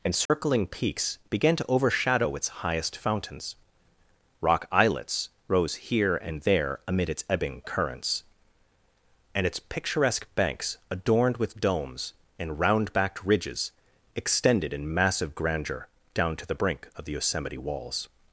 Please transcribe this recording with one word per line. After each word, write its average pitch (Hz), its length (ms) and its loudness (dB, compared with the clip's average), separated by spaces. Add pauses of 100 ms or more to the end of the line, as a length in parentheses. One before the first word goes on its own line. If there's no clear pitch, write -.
Encircling 107 600 2
peaks - 540 -4 (100)
began 151 260 4
to - 120 -6
overshadow 127 680 2
its 71 120 -4 (180)
highest 82 320 -2
fountains, - 580 -4 (880)
rock 82 300 4
islets 92 580 2 (180)
rose 90 280 2
here 101 400 0
and 80 260 -6
there 73 460 2
amid 92 200 2
its 78 220 -4
ebbing 80 380 -2
currents, - 560 -4 (1120)
and 98 100 2
its - 140 -2
picturesque - 760 -2
banks, - 460 -2 (100)
adorned 113 480 2
with 113 220 -4
domes 73 540 -2 (260)
and 78 200 -4
round 104 340 2
backed 95 300 0
ridges, 92 500 0 (420)
extended 90 580 2
in 73 180 -4
massive 90 440 2
grandeur 78 520 -2 (280)
down 82 200 2
to - 120 -14
the - 80 -2
brink 80 420 -2
of 82 80 -10
the 76 100 -8
Yosemite 71 460 -4
walls. 65 480 -8 (260)